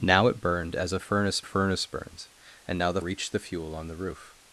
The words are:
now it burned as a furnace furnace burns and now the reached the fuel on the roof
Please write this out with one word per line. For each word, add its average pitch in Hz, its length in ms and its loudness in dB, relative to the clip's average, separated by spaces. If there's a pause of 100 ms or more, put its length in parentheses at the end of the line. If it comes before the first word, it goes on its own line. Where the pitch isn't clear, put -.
now 92 220 8
it 117 160 2
burned 87 340 0
as 95 160 -2
a 95 80 -2
furnace 101 440 2
furnace 95 440 0
burns - 440 -12 (380)
and 90 100 -2
now 87 140 2
the 92 100 0
reached 90 320 -4
the 104 80 -2
fuel 80 360 -6
on 80 140 -8
the 80 80 -10
roof 90 380 -10 (180)